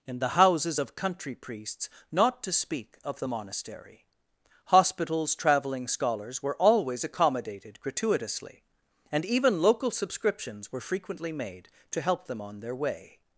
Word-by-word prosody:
In 125 -1 -7
the 130 -1 0
houses 170 -3 +5
of 140 -5 -3
country 180 -9 -5
priests 110 -3 -8 0.2
not - - +3
to - - -4
speak - - -1
of - - -6
the 135 - -3
monastery 105 -5 -8 0.6
hospitals 165 -4 +4
traveling 135 -5 +2
scholars 115 +1 -2
were 140 0 -2
always 185 - +4
accommodated 120 - -1
gratuitously, 135 - -2 0.5
and 150 +3 0
even 240 -6 +3
local 230 +4 +4
subscriptions 190 - -3
were 130 - -6
frequently 185 +2 -5
made 90 - -9 0.2
to - - -3
help 180 0 -1
them 125 -4 -7
on 105 0 -11
their 120 +2 -7
way. 145 +3 -5
145 Hz, 145 wpm, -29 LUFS, 120-185 Hz, 0.6 s, houses